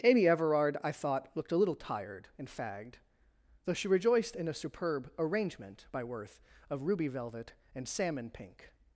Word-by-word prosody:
Amy 240 -6 +9
Everard, 150 -3 +5
I 150 - +1
thought, 135 -3 -2
looked 155 +1 -5
a 170 - +3
little 185 -5 +5
tired - - -7
and - - -10
fagged, 105 +5 -8 0.7
though 180 - +1
she 200 - -2
rejoiced 230 +4 +5
in 170 -1 -4
a 160 - -1
superb 155 -3 -4
"arrangement" 160 - -2
by 130 -2 -4
Worth 115 -5 -9 0.3
of 140 -1 -4
ruby 180 -2 +1
velvet 120 -4 -7 0.2
and 130 -1 -8
salmon 145 - -2
pink. - - -17
155 Hz, 170 wpm, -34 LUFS, 130-180 Hz, 0.7 s, Amy